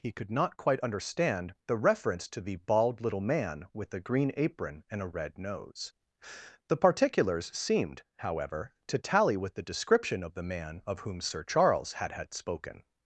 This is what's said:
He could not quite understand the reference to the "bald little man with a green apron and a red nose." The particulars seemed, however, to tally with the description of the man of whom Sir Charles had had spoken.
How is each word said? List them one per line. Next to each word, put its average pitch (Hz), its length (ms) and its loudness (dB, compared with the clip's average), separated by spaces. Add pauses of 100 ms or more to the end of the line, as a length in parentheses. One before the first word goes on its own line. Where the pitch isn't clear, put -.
He 120 80 -2
could 104 200 -8
not 143 260 0
quite 135 220 4
understand 104 720 -2 (140)
the 120 100 2
reference 113 520 2
to - 120 -8
the 95 140 -4
"bald 110 460 2
little 101 200 0
man 98 500 -2
with 104 220 -8
a 98 60 -6
green 131 360 2
apron 87 540 -4
and 107 100 -4
a 95 80 -4
red 82 300 -6
nose." - 560 -10 (760)
The 156 80 2
particulars 143 800 4
seemed, 104 460 0 (160)
however, 78 560 -4 (140)
to 131 100 -2
tally 185 400 4
with 92 160 -4
the - 80 -8
description 101 640 0
of 85 100 -8
the 90 80 -8
man 87 460 -6
of 98 140 -4
whom 90 200 -6
Sir 80 220 -4
Charles 127 580 4
had 87 120 -4
had - 200 -8
spoken. - 500 -8 (220)